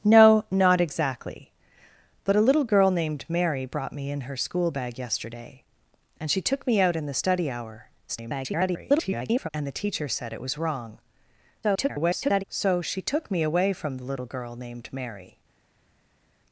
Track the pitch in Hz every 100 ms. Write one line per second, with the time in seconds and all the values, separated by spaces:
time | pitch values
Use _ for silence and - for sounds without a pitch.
0 | 208 220 220 220 - 190 185 180 175 -
1 | 143 123 - - - _ _ _ - _
2 | _ _ - 202 226 302 254 202 190 180
3 | 160 151 - 170 175 139 131 151 135 147
4 | 139 143 127 131 - 180 175 143 123 123
5 | 123 - 117 117 120 135 _ _ _ _
6 | _ _ 156 190 - 277 - 214 185 160
7 | 147 135 190 180 156 120 113 110 - _
8 | _ - 117 135 135 165 185 175 87 285
9 | - 139 131 240 156 151 143 - 208 -
10 | 147 - 120 117 127 147 160 139 113 107
11 | _ _ _ _ _ _ - 294 294 143
12 | 165 175 - 196 185 - 196 180 165 -
13 | - 302 - 180 156 170 196 185 151 131
14 | 127 135 123 131 120 120 123 120 - 135
15 | 127 101 92 _ _ _ _ _ _ _
16 | _ _ _ _ _